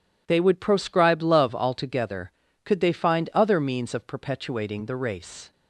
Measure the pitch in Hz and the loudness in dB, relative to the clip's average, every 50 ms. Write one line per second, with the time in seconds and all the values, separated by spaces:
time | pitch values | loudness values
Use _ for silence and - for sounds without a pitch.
0 | _ _ _ _ _ - 170 165 175 190 180 _ - - 202 185 - - - 185 | _ _ _ _ _ 0 0 2 4 2 2 _ 2 0 0 0 0 -2 2 4
1 | 170 170 170 160 160 160 165 156 139 117 117 113 117 127 131 - 143 131 - 131 | 4 4 4 2 2 4 4 4 4 2 0 -2 -2 -2 -2 -4 -10 -6 -4 -4
2 | 113 101 98 92 90 - _ _ _ _ _ _ _ - 214 175 185 175 165 - | -4 -4 -6 -10 -10 -12 _ _ _ _ _ _ _ -2 0 2 2 0 0 0
3 | - 170 165 165 165 - - 180 220 214 208 165 143 135 127 127 120 - - 120 | 0 0 0 0 -2 0 2 2 4 4 4 2 2 -2 -2 -4 -4 -4 -6 -8
4 | _ - - - - - 131 - - - 131 113 107 101 104 104 107 110 127 127 | _ -8 -14 -12 -6 -8 -8 -6 -6 -6 -4 -4 -4 -4 -6 -8 -6 -8 -6 -6
5 | 131 117 101 87 - - - - - - _ _ _ | -4 -6 -6 -6 -12 -16 -18 -18 -20 -20 _ _ _